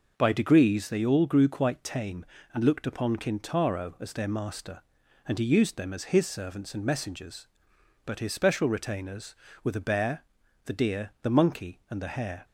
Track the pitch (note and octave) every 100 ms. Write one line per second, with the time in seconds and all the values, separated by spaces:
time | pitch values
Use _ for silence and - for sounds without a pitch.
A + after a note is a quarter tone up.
0 | _ _ A2+ A2 A#2 D#3+ A#2 G2+ - G#2+
1 | A2+ C#3+ D#3+ C#3+ C3+ - C3 A#2+ - C3
2 | G#2 F2+ - - - B2 A#2+ D3+ C#3 -
3 | A#2+ A2+ - G#2 - E3+ D#3 F2 F2 -
4 | A2 - G2+ G#2+ G#2 - - F#2 _ _
5 | _ _ - A2+ A#2 F3+ G#3+ - F#2 F#2+
6 | - F#3 F#3+ - F#2 G2 G2 G#2 G#2+ D3
7 | - F2+ E2+ - - _ _ _ _ _
8 | - A2 A2 - F#3+ - C#3+ A2 - G2
9 | F#2+ G2 - - - - B2 G#2 G2 G#2
10 | G#2+ D#3 _ _ _ _ - G2+ A#2 G2
11 | G#2+ _ A#2+ B2 E3 C#3 F2 - _ G2+
12 | F2+ - G#2+ F2+ -